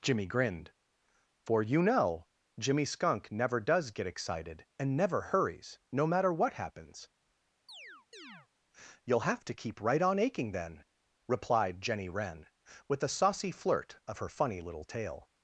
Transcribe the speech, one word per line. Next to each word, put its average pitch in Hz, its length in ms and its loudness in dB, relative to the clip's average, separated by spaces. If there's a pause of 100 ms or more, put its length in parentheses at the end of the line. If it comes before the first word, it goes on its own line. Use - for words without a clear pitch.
Jimmy 113 240 2
grinned, 98 480 -2 (720)
for 110 160 4
you 127 220 2
know 110 420 2 (320)
Jimmy 135 280 2
Skunk 135 460 0
never 120 280 0
does 151 320 2
get 101 160 -4
excited 82 580 -8 (140)
and 135 180 0
never 165 240 2
hurries, - 560 -2 (140)
no 143 160 2
matter 180 260 2
what 196 200 0
happens. - 540 -12 (2000)
"You'll 120 220 4
have 240 180 -2
to 117 80 -6
keep - 260 -8
right 123 220 2
on 190 160 2
aching 190 340 -2
then," 82 320 -6 (420)
replied 110 540 2
Jenny 104 300 -2
Wren, 87 360 -6 (420)
with 139 140 0
a 143 60 0
saucy 190 440 2
flirt - 540 -2
of 107 120 -8
her 95 100 -6
funny 101 360 -2
little 82 240 -8
tail. 101 440 -8 (140)